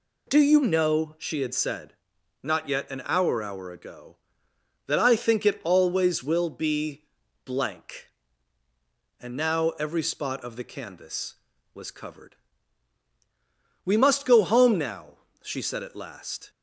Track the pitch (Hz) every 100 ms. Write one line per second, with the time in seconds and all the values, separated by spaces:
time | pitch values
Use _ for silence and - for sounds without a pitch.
0 | _ _ _ 302 285 302 254 160 156 156
1 | 156 - - 151 127 - 139 98 73 _
2 | _ _ _ _ 143 156 139 139 139 135
3 | - 170 175 120 104 98 92 87 98 80
4 | 78 90 _ _ _ _ _ _ - 151
5 | 233 233 - 220 208 190 165 185 180 185
6 | 185 165 135 170 170 135 156 151 151 139
7 | _ _ _ _ - 127 120 90 - -
8 | - _ _ _ _ _ _ _ _ _
9 | _ _ 123 123 160 160 160 160 151 165
10 | 143 - 139 131 123 113 120 - 110 87
11 | 80 - - - _ _ _ 98 95 -
12 | 95 78 - _ _ _ _ _ _ _
13 | _ _ _ _ _ _ _ _ - 214
14 | 277 - - 240 165 233 247 196 131 95
15 | 78 - _ _ - 139 - 117 95 101
16 | 87 73 - - - _